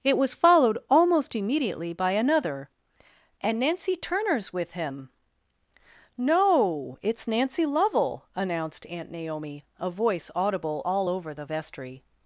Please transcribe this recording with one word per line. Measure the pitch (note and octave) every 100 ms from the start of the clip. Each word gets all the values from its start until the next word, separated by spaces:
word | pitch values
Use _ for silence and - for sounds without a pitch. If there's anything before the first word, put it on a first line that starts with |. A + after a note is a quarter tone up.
It | C4+ B3
was | C4+
followed | - E4+ F4 A#3+ G#3+ _
almost | D4 F4 E4 -
immediately | A3+ G3+ D4+ A#3+ - E3+
by | E3+ F#3
another: | G3+ B3 D#4 F3+ C#3 C3+ _ _ _ _ _ _ _
"And | - A3
Nancy | C4+ F4+ -
Turner's | F4+ - F#4 A4 C4 G3
with | F3+ E3+
him!" | F3+ D#3 C3+ C3 _ _ _ _ _ _ _ _ - _ -
"No; | B3+ E4+ G4 E4 G3 D#3 C3 B2+
it's | G3+ A3+ -
Nancy | A3+ C4 -
Lovell," | D#4 D4 G#4 D4+ D3 - _
announced | - F#3 E3 D#3+ - -
Aunt | E3+ -
Naomi, | E3+ D#3+ D#3 D3+ D3 _ _
a | F3+
voice | F3+ A3+ F3 -
audible | - G3 F#3+ D#3 D3+
all | F3 G3 F#3
over | F#3 E3
the | D3
vestry. | C#3+ D#3 D#3 - B2+ C3 _ _